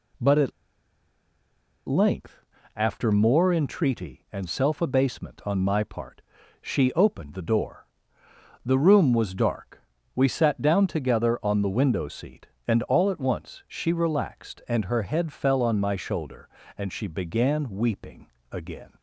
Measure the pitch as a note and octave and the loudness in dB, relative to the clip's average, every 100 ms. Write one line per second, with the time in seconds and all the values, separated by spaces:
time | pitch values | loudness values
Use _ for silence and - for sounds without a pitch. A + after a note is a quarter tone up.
0 | _ _ A#2+ D3 C#3 _ _ _ _ _ | _ _ 2 4 2 _ _ _ _ _
1 | _ _ _ _ _ _ _ _ - D3 | _ _ _ _ _ _ _ _ -2 2
2 | G#3 - - - _ _ _ - A2 - | 2 0 -8 -20 _ _ _ -2 -2 2
3 | A#2 G#2 A2+ C#3+ F#3 F3 D3 - C3+ B2 | 2 4 4 4 2 0 -2 -2 -2 -2
4 | E2 - _ G2+ F#2 - C3+ D3+ D#3+ C3 | -8 -12 _ -8 -6 -2 -2 0 0 0
5 | C3+ - - - G#2 G2 F#2+ G#2 G#2+ - | 0 -4 -14 -8 -4 0 2 0 -2 -8
6 | - - _ _ - _ - - B2+ D#3 | -12 -16 _ _ -20 _ -6 0 0 2
7 | G#3 - D2+ F#2+ E2+ A2 D2+ - _ _ | 0 0 -10 -8 0 0 -2 -10 _ _
8 | _ _ _ - - - A#2 C3 D#3+ G#3 | _ _ _ -20 -20 -12 -2 2 6 6
9 | D3 A#2 G#2+ F#2+ A2 - - - _ _ | 6 4 0 0 0 -2 -14 -20 _ _
10 | _ - C3 - D3+ C#3 C#3 F#3 G3 D#3 | _ 0 0 2 0 2 0 2 2 0
11 | B2+ A#2 A#2 A#2+ G#2 G#2 G2+ G2 C#3+ G2+ | 0 2 2 0 0 0 0 2 2 0
12 | D2 - C#2+ - - _ - A#2 - C3+ | -4 -8 -16 -18 -20 _ -2 0 2 0
13 | G3 F#3 C3 B2 - - _ - E3 E3+ | 0 -2 -2 -2 -6 -20 _ -6 -2 0
14 | E3+ D3+ F#2 - - - - A#2 F#2+ A#2+ | 0 0 -4 -10 -20 -18 -4 -2 0 -2
15 | F#2+ D#3 E3+ - C#3 C3+ A#2+ G#2+ G2+ G2 | 0 -2 -4 -4 -2 0 2 0 0 -2
16 | - F#2+ D2+ A#1+ - - - - G2+ - | -4 -4 -4 -14 -20 -20 -20 -8 -8 -6
17 | G2 E2 F2 G#2+ B2+ D3+ C#3 G2 A#2 G2+ | -6 -6 -4 0 0 0 -4 -2 -2 -2
18 | - - - _ _ F#2+ D#2+ D#2 - _ | -10 -18 -20 _ _ -10 -8 -12 -14 _